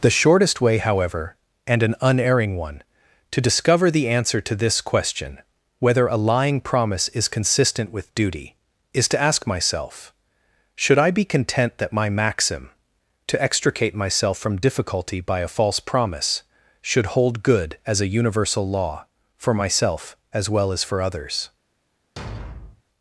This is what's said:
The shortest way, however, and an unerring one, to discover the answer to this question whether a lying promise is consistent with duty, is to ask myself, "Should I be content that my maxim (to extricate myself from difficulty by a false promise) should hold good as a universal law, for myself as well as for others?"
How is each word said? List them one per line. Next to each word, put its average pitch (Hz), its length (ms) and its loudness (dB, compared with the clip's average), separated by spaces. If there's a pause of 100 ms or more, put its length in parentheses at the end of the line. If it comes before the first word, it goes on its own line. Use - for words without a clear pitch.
The 127 80 6
shortest 175 500 4
way, 113 200 4
however, 90 560 -2 (320)
and 120 160 2
an 113 180 2
unerring 127 560 2
one, 76 240 -8 (480)
to - 100 -2
discover 170 520 2
the 151 180 0
answer 117 320 0
to - 140 -4
this 110 260 0
question - 560 -2 (400)
whether 123 300 4
a 110 100 0
lying 127 420 2
promise 110 500 -2
is - 180 -2
consistent 113 640 0
with 104 220 -10
duty, 82 420 -2 (380)
is 131 140 2
to 131 140 0
ask 151 260 0
myself, 90 640 -4 (640)
"Should - 220 4
I 156 140 4
be 196 140 0
content 123 520 0
that - 160 -4
my 107 160 0
maxim 101 640 -2 (560)
(to - 140 0
extricate 127 520 0
myself 98 460 -2
from 101 220 -2
difficulty 101 600 -2
by 92 200 -2
a 85 140 -4
false 104 260 2
promise) 104 640 -2 (360)
should 110 280 0
hold 123 340 2
good 95 340 0 (100)
as 104 140 0
a 98 120 0
universal 107 560 0
law, 92 380 -4 (300)
for - 160 0
myself 101 640 -2 (160)
as 98 160 -4
well 101 240 0
as 90 100 -4
for 95 200 -2
others?" 85 480 -6 (1500)